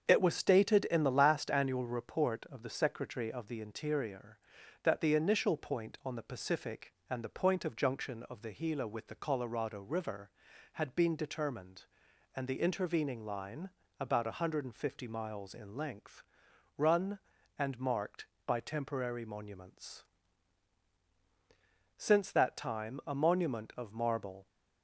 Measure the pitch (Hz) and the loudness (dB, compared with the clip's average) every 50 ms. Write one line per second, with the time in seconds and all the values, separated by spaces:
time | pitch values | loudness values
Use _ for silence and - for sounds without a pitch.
0 | _ - 185 165 185 175 - - - - 185 190 190 - 214 202 - - - 165 | _ 8 6 8 8 4 2 4 6 8 8 8 8 8 4 4 4 4 0 2
1 | 151 139 127 139 143 151 156 143 - - - 139 139 131 131 127 123 117 120 120 | 2 4 6 8 8 8 6 4 0 0 2 2 2 2 0 -2 -2 -2 -2 -4
2 | - - - 165 151 123 113 107 - - 143 117 110 120 - - 156 147 - - | -4 -4 0 2 2 2 2 -2 -6 -14 -14 -10 -10 -10 -2 0 0 0 0 -2
3 | 135 - - 131 117 113 131 127 110 104 123 110 107 107 104 - - 151 151 147 | -8 -6 -4 -4 -4 -4 -4 -8 -8 -8 -8 -8 -8 -10 -10 -6 -4 -2 -2 -2
4 | 127 107 95 95 - 107 110 _ _ _ - - - - - _ - 160 156 - | -2 -4 -6 -10 -16 -20 -20 _ _ _ -20 -20 -20 -20 -20 _ 2 2 2 4
5 | - 156 151 151 156 185 214 - - 208 165 143 - - 143 117 110 110 - - | 2 4 4 4 4 2 2 2 2 0 -2 -2 -2 -4 -4 -4 -4 -8 -12 -10
6 | _ 131 123 117 - - 127 113 - - 175 147 - 117 113 - - - _ _ | _ -8 -6 -6 -8 -10 -12 -10 -2 -2 -2 -2 -2 -8 -8 -8 -12 -20 _ _
7 | _ _ 131 120 113 110 _ - - 185 185 185 - 156 117 - 143 131 135 131 | _ _ -6 -6 -6 -8 _ 2 2 2 2 2 -2 -6 -2 0 0 0 0 0
8 | - - 123 110 120 - 123 104 107 113 95 - 160 160 156 143 123 107 104 110 | -6 -8 -8 -8 -8 -12 -12 -10 -10 -12 -8 -4 -4 -2 0 -2 -2 -2 -4 -6
9 | - - - _ - - 139 123 123 117 117 117 113 113 113 101 101 104 143 - | -8 -8 -14 _ -2 0 0 0 0 -2 -2 -2 -2 -2 -4 -8 -6 -4 -4 -2
10 | 165 - 101 101 101 - _ _ _ - - - - - _ - 156 131 - - | -2 -4 -6 -6 -10 -16 _ _ _ -20 -20 -20 -20 -14 _ -4 -4 -2 2 2
11 | 170 170 160 147 156 - - - 151 147 131 104 92 92 95 - - _ _ _ | 2 2 2 -2 -4 -6 -2 -2 -2 -2 -2 -6 -10 -12 -18 -20 -20 _ _ _
12 | _ _ _ _ _ _ _ 135 131 123 131 - 170 180 180 - 185 170 175 160 | _ _ _ _ _ _ _ -6 -4 -2 0 0 0 0 2 0 -2 0 2 0
13 | 151 139 127 113 107 107 104 98 95 98 107 143 180 190 _ _ _ _ _ _ | 0 0 -4 -6 -6 -6 -4 -4 -6 -6 -8 -8 -10 -12 _ _ _ _ _ _
14 | 139 123 139 120 113 113 - - 170 165 156 151 135 127 - - - 131 - - | -2 0 0 0 0 -2 -4 -2 -2 0 0 -2 -4 -4 -8 -4 -6 -6 -4 -6
15 | 131 113 113 113 110 110 107 101 98 98 101 104 110 98 104 127 151 143 107 104 | -10 -6 -6 -6 -6 -6 -6 -8 -10 -10 -12 -12 -12 -10 -8 -6 -6 -6 -8 -10
16 | _ - - - - _ _ _ _ _ _ _ _ _ _ - 147 156 165 170 | _ -20 -20 -20 -20 _ _ _ _ _ _ _ _ _ _ 2 4 4 6 4
17 | 190 196 208 202 _ _ _ _ _ _ _ - 143 139 127 113 131 131 123 107 | 2 -2 -6 -8 _ _ _ _ _ _ _ -4 -2 -2 -2 -2 0 0 0 0
18 | 104 - - - - _ _ _ _ - 123 117 - - 156 151 135 - 147 131 | -2 -4 -8 -16 -18 _ _ _ _ -2 -2 -2 -2 -4 -4 -4 -4 -4 -4 -4
19 | 127 123 120 120 117 107 110 104 104 104 101 92 92 92 92 - - - - - | -2 -2 -4 -6 -6 -8 -8 -8 -8 -10 -12 -12 -14 -18 _ -18 -18 -16 -16 -18
20 | - _ _ _ _ _ _ _ _ _ _ _ _ _ _ _ _ _ _ _ | -20 _ _ _ _ _ _ _ _ _ _ _ _ _ _ _ _ _ _ _
21 | _ _ _ _ _ _ _ _ _ _ _ _ _ _ _ _ _ _ _ - | _ _ _ _ _ _ _ _ _ _ _ _ _ _ _ _ _ _ _ -10
22 | - - 208 202 190 - - 165 135 127 _ - - 139 113 110 110 110 127 139 | 4 4 4 4 4 2 4 4 4 4 _ -6 -4 -4 -4 -2 -4 -6 -6 -8
23 | - 151 143 139 151 165 180 185 180 147 123 110 110 - - - 120 104 104 113 | -6 -4 0 4 4 4 4 4 2 0 0 -4 -6 -8 -10 -10 -10 -8 -4 0
24 | 120 117 113 110 101 98 95 98 95 _ _ _ _ _ _ _ | 0 2 0 0 -2 -8 -10 -12 -18 _ _ _ _ _ _ _